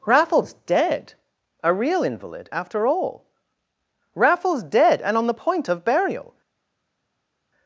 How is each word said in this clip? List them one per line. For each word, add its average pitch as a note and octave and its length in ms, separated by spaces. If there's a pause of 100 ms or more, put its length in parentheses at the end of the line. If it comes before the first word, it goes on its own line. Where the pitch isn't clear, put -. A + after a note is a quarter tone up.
Raffles C#4+ 460 (120)
dead! F3+ 480 (500)
A E3 80
real C4+ 300
invalid G2 480
after F3+ 360
all! D#4+ 400 (880)
Raffles D4+ 500
dead, A3+ 380
and A3 160
on A3+ 80
the A#3 80
point E4 380
of E3+ 140
burial! C#4 520 (1300)